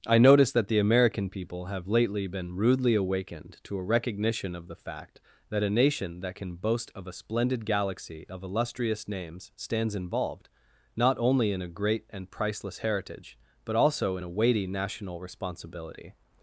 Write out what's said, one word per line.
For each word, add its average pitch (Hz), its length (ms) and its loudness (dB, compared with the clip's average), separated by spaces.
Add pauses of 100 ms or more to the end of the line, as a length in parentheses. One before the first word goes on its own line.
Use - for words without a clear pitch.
I 117 100 6
notice 131 340 10
that 107 180 2
the 107 100 4
American 107 500 4
people 90 400 -6
have 95 220 -6
lately 104 380 2
been 90 280 -6
rudely 120 400 4
awakened 95 680 -2
to 101 140 -4
a 92 60 -4
recognition 107 720 0
of 85 140 -10
the 85 80 -12
fact - 460 -12 (260)
that 104 140 0
a 101 80 2
nation 104 500 0
that 92 140 -6
can 90 220 -8
boast 110 380 -4
of 95 120 -12
a 90 80 -12
splendid 117 500 -2
galaxy 98 640 -4
of 92 140 -10
illustrious 110 680 -2
names 90 480 -8
stands 113 380 -2
involved, 92 560 -4 (460)
not 123 220 2
only 120 320 4
in 92 120 -2
a 90 60 -6
great 104 420 -2
and 95 200 -10
priceless 104 480 -4
heritage, - 600 -6 (260)
but 113 100 -4
also 110 440 2
in 90 80 -6
a 87 40 -8
weighty 104 380 2
national 95 540 -6
responsibility. 85 960 -10 (280)